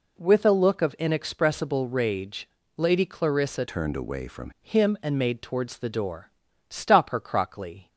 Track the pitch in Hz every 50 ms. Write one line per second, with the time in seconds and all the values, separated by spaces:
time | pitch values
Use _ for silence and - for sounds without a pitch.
0 | _ _ _ - 170 175 208 208 - 220 202 190 180 190 196 - 165 147 - -
1 | 160 160 160 147 - - - _ 165 156 151 - 156 139 143 135 131 120 123 131
2 | 120 110 101 95 98 98 101 - - _ _ _ _ _ _ - 160 170 180 175
3 | 190 - - - 170 156 143 143 143 139 - - 127 - - 90 80 76 71 69
4 | 62 57 67 67 65 62 - - 64 - - _ _ - - 220 208 202 214 -
5 | - 151 143 135 131 120 120 117 - - 135 127 127 123 - - - 117 110 117
6 | 104 92 82 80 - _ _ _ _ _ _ _ _ _ - - - - 220 180
7 | 143 - - 113 _ - - 104 92 - - 104 98 87 85 98 95 _ _